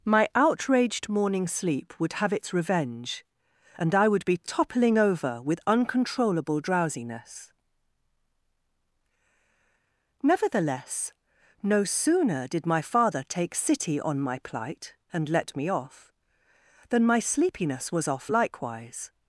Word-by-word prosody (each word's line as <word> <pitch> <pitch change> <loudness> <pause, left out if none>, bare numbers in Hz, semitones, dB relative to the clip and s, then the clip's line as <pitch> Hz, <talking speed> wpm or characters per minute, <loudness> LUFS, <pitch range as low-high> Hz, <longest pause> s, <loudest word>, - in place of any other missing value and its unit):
My 215 0 +5
outraged 255 -4 +3
morning 200 -3 0
sleep 170 -5 -3
would 165 0 -2
have 210 0 0
its 205 - -4
revenge 155 -9 -2 0.5
and 170 +1 0
I 200 +2 +6
would 200 -4 +2
be 180 -1 +2
toppling 240 - +1
over 155 - +1
with 155 +6 -2
uncontrollable 215 - +1
drowsiness. 150 -9 -4 2.7
Nevertheless, 275 - 0 0.5
no 205 0 +3
sooner 230 - +2
did 170 +1 -4
my 165 -1 +2
father 215 - +2
take 175 -1 -4
city 180 - 0
on 150 -3 -3
my 130 -2 -3
plight - - -10 0.2
and 160 -4 -3
let 165 -1 -1
me 140 +4 -3
off, 190 - -6 0.8
than 240 -1 +4
my 235 0 +5
sleepiness 195 - -1
was 165 -3 -1
off 135 -3 -4
likewise. 120 - -3
180 Hz, 120 wpm, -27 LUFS, 150-225 Hz, 2.7 s, I